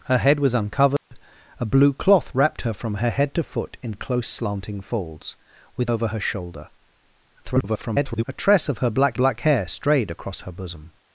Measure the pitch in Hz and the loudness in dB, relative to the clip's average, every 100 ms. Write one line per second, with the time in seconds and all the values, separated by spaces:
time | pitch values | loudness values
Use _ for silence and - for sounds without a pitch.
0 | - 127 117 147 139 117 104 - 139 139 | 0 2 4 4 2 2 0 2 2 2
1 | _ - - - - - 113 135 139 135 | _ -20 -20 -20 -20 -6 2 4 4 4
2 | - 190 - 127 147 - 120 107 113 104 | 4 4 4 0 0 0 -4 -2 -4 0
3 | 120 107 147 - - 120 - - 117 104 | 0 0 0 0 -2 -4 -6 -8 -10 -8
4 | - 123 120 - 107 101 95 101 - 113 | -2 0 2 2 0 -4 -6 -10 -4 -4
5 | 85 78 - - _ - _ - 120 113 | -4 -10 -12 -14 _ -20 _ -4 -2 0
6 | 110 110 - 104 87 78 78 _ _ _ | 0 -2 -4 -4 -8 -10 -14 _ _ _
7 | _ _ _ _ - 127 101 110 - 110 | _ _ _ _ 0 0 2 -4 0 -2
8 | 135 110 117 - - 202 - 123 123 110 | 0 -2 -4 -2 4 4 4 0 0 2
9 | 135 123 131 117 156 127 92 - 147 147 | 0 2 0 2 0 0 0 -2 2 0
10 | 95 82 - - - 87 90 82 78 _ | 0 -6 -6 -6 -6 -8 -10 -10 -14 _
11 | _ | _